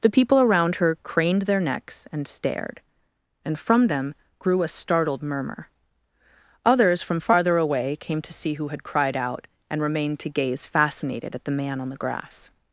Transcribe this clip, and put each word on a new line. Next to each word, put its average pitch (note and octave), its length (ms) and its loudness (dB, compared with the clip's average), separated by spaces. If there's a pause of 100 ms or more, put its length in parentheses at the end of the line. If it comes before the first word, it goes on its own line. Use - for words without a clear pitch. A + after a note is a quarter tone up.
The A3+ 80 6
people B3+ 300 4
around F3+ 380 4
her E3 180 2
craned F3 480 0
their G3 180 0
necks C#3 500 -6
and D3 160 -4
stared, - 540 -6 (640)
and D#3 120 -4
from A#3+ 280 4
them C#3+ 300 -2 (240)
grew F#3 240 0
a E3+ 60 -2
startled D#3 520 -2
murmur. C#3+ 480 -6 (960)
Others A3 380 4
from E3+ 160 -2
farther F3 380 4
away D3 400 0
came D#3 240 -4
to - 120 -16
see - 200 -6
who D3 160 -6
had C#3+ 160 -10
cried C#3 320 0
out, B2 300 -6 (220)
and D3+ 140 -2
remained D3+ 380 -2
to D3 100 -6
gaze C3+ 340 -2
fascinated C#3+ 680 -2
at - 100 -10
the C#3+ 60 -4
man C#3 280 -4
on C3 120 -8
the C3+ 60 -12
grass. - 520 -8 (240)